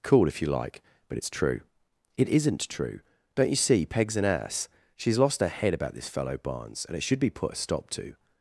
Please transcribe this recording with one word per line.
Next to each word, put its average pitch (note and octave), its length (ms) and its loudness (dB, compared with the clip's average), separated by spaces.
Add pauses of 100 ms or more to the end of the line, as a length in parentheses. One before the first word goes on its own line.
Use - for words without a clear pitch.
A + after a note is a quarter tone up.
Cool A2+ 240 8
if - 140 -4
you D#2 60 0
like, A#1+ 340 -4 (260)
but B1 100 -6
it's - 140 -6
true/ B1+ 320 -2 (560)
It C3 120 2
isn't D3+ 400 2
true. A1 320 -6 (340)
Don't C3+ 160 4
you C#3 40 2
see. G#2+ 300 4
Peg's A2 320 -2
an G2+ 80 2
ass. D2+ 440 -2 (280)
She's A2+ 220 0
lost C3+ 220 2
her F2+ 80 2
head F#2+ 240 0
about C#2 220 -4
this A#1+ 140 -12
fellow C2 280 -6
Barnes A#1 500 -8
and E2+ 100 -8
it - 40 -6
should C3+ 180 0
be C3+ 100 2
put - 240 -4
a - 20 -16
stop - 360 -4
to."" - 240 -10 (260)